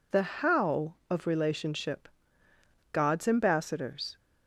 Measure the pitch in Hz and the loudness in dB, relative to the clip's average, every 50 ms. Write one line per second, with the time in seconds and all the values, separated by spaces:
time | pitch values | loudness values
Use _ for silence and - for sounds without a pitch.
0 | _ _ - 196 196 175 - - 285 311 359 302 214 160 139 147 156 160 - _ | _ _ 0 0 0 0 -6 -2 2 2 4 4 2 2 0 0 -2 -4 -8 _
1 | _ _ 180 165 - 170 165 160 156 156 147 - - 156 151 - - 151 143 - | _ _ -4 -2 0 -2 0 2 0 0 -2 -2 -4 -4 -4 -4 -4 -6 -8 -8
2 | _ - _ _ _ _ _ _ _ _ _ _ _ _ _ _ _ _ - 156 | _ -20 _ _ _ _ _ _ _ _ _ _ _ _ _ _ _ _ -2 0
3 | 147 147 156 165 - 233 226 233 220 196 165 156 156 - 160 147 139 120 135 - | 2 2 2 0 2 0 2 4 4 4 2 2 0 -2 -6 -6 -6 -8 -8 -8
4 | - - - _ _ _ _ _ _ | -10 -10 -10 _ _ _ _ _ _